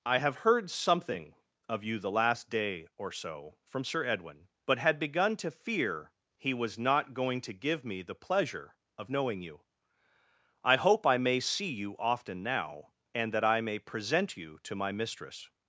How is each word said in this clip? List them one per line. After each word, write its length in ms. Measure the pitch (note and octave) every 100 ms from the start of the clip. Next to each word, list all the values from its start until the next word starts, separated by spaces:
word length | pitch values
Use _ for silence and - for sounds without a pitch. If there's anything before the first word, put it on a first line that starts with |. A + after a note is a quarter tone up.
"I 120 | B2 B2+
have 220 | C#3+ C3
heard 320 | A3 A#3+ F#3+
something 640 | - - F3 - F#2+ D2+ _ _ _ -
of 140 | A2
you 160 | G#2+ A2+
the 120 | G2
last 380 | G#2 A2+ A#2+ -
day 380 | A2+ G#2 F2 D#2+ -
or 140 | G2
so 460 | - E2+ D2+ D2 _
from 200 | _ C3
Sir 200 | C3 E3
Edwin, 440 | B2 G#2 E2 D2 F2+ _
but 140 | - B2+
had 180 | D#3 D3+
begun 400 | D3+ D#3+ G3+ G#3+
to 140 | E3
fear 600 | - - G#3+ A2 D#2+ D2+ _ _ _
he 180 | C3+
was 240 | B2 A#2 A2
not 340 | B2 C#3+ C#3+
going 260 | B2+ C3 B2+
to 120 | A#2+
give 320 | G2 C#3 D#3+
me 160 | B2 F#2+
the 140 | F2+
pleasure 600 | F#2+ - F#3+ C#3+ E2 D2 _ _ -
of 140 | G#2
knowing 320 | C#3 C3+ G2
you. 180 | F2 D2 _ _ _ _ _ _ _ _ _ _
I 120 | - C3
hope 300 | F3+ G#3+ C#3+
I 120 | B2+
may 200 | B2+ B2+
see 320 | - - D#3+
you 260 | A2+ G2+ G2+
often 440 | A2+ A#2+ - F2+
now, 500 | G#2+ B2+ D#2 D2 - _ _
and 180 | A#2 A2
that 100 | G#2+
I 160 | A2 A2+
may 180 | A2+ G#2+
present 600 | - A2+ G#2+ D#3+ G3 -
you 200 | D#2 D#2
to 120 | -
my 160 | G2 G2
mistress." 600 | G2+ A2+ - C2+ - - _